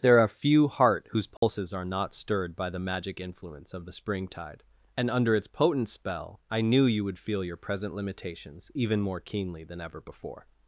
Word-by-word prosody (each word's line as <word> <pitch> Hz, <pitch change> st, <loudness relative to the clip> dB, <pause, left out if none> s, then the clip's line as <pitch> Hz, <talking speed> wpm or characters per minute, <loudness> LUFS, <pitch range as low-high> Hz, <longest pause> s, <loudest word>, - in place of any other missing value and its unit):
There 120 Hz, -2 st, +10 dB
are 115 Hz, -, +7 dB
few 150 Hz, +7 st, +5 dB
heart 130 Hz, -2 st, +4 dB
whose 110 Hz, -3 st, 0 dB
pulses 105 Hz, -5 st, -1 dB
are 90 Hz, -1 st, -4 dB
not 95 Hz, +2 st, -3 dB
stirred 95 Hz, -5 st, -2 dB
by 90 Hz, +1 st, -3 dB
the 90 Hz, 0 st, -7 dB
magic 95 Hz, +1 st, -4 dB
influence 90 Hz, -5 st, -12 dB
of 90 Hz, -2 st, -10 dB
the 90 Hz, -, -14 dB
springtide, 95 Hz, -7 st, -7 dB, 0.3 s
and 125 Hz, -1 st, +1 dB
under 120 Hz, -3 st, +4 dB
its 105 Hz, 0 st, 0 dB
potent 130 Hz, -10 st, +2 dB
spell -, -, -6 dB
I 110 Hz, 0 st, 0 dB
knew 125 Hz, +5 st, +6 dB
you 110 Hz, -4 st, +3 dB
would 95 Hz, -2 st, -5 dB
feel 105 Hz, -3 st, -3 dB
your 85 Hz, -1 st, -6 dB
present 100 Hz, +3 st, -5 dB
limitations 95 Hz, -3 st, -9 dB
even 110 Hz, -6 st, +1 dB
more 95 Hz, -3 st, -3 dB
keenly 90 Hz, -4 st, -6 dB
than 85 Hz, +2 st, -11 dB
ever 80 Hz, -1 st, -10 dB
before." -, -, -14 dB
100 Hz, 195 wpm, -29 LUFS, 90-110 Hz, 0.3 s, There